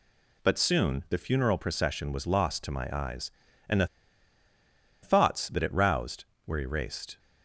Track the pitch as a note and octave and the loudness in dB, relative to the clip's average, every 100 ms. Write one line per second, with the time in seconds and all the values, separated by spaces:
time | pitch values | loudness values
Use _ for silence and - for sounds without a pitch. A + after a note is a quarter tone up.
0 | _ _ _ _ F#2+ F#2+ - F3 E2+ C2+ | _ _ _ _ 0 0 2 4 2 0
1 | - F2+ - C3 B2 F#2 F#2+ - D2+ - | -2 -4 0 2 2 2 0 0 -2 -2
2 | D2 C#2 E2 G2 E2 - - C2+ B1+ C#2+ | -6 -4 0 2 2 -2 -6 -6 -4 -4
3 | C2+ C2 - _ _ _ - G2+ F2 _ | -6 -8 -12 _ _ _ -2 0 0 _
4 | _ _ _ _ _ _ _ _ _ _ | _ _ _ _ _ _ _ _ _ _
5 | - G3 B2 - - E2 D#2 D#2+ G2 C#2 | 2 4 4 0 -4 -2 0 2 2 2
6 | B1 - - _ - D#2 C2 D2+ A#1 - | -4 -12 -18 _ -6 -4 -2 -4 -4 -8
7 | - - _ _ | -14 -18 _ _